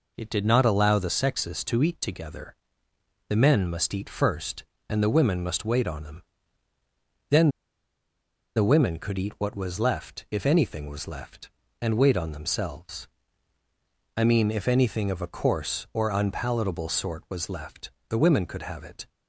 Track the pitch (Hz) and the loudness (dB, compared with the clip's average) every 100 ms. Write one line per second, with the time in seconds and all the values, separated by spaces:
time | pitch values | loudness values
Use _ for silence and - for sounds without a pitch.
0 | _ - 113 107 104 120 120 101 104 107 | _ -14 -4 0 4 4 6 4 4 4
1 | 90 - 135 - - 90 - 117 160 - | 2 0 -2 -2 -6 -8 -2 2 2 0
2 | - 92 80 73 - _ _ _ _ _ | -8 -8 -10 -10 -14 _ _ _ _ _
3 | _ _ _ 107 139 123 90 85 - 98 | _ _ _ 4 6 4 2 -2 -2 -4
4 | - - 123 85 - - - _ - 107 | -6 0 0 0 -8 -12 -18 _ -4 0
5 | 104 143 123 90 87 - 107 123 104 78 | 2 4 2 0 -2 -4 -2 0 0 -4
6 | 78 80 _ _ _ _ _ _ _ _ | -10 -14 _ _ _ _ _ _ _ _
7 | _ _ _ 151 165 - _ _ _ _ | _ _ _ 4 4 2 _ _ _ _
8 | _ _ _ _ _ 113 104 156 110 82 | _ _ _ _ _ 0 4 4 4 -2
9 | - 95 98 - 101 104 92 90 120 95 | -4 -4 -4 -4 -6 -4 -6 -2 -2 -2
10 | - - - 104 135 170 113 78 71 73 | -8 -18 -6 -2 2 2 2 -4 -8 -8
11 | - 73 - - - _ _ _ 113 110 | -8 -10 -12 -18 -20 _ _ _ -2 2
12 | 139 101 80 76 98 - 90 73 - - | 2 2 -2 -6 -6 -4 -4 -8 -14 -16
13 | - _ _ _ _ _ _ _ _ _ | -16 _ _ _ _ _ _ _ _ _
14 | _ - 113 117 107 107 123 127 123 113 | _ 0 4 4 2 0 0 2 2 0
15 | 101 92 90 - 135 85 73 - - - | -2 -2 -6 -2 0 0 -4 -8 -6 -4
16 | 110 101 101 - 123 120 98 85 82 - | -2 0 0 -2 -2 0 -2 -2 -4 -4
17 | 95 80 _ 90 - 87 73 - - _ | -4 -6 _ -8 -6 -8 -8 -14 -18 _
18 | _ 113 160 127 87 90 - 82 78 - | _ 2 4 4 0 -6 -8 -10 -12 -16
19 | - _ | -20 _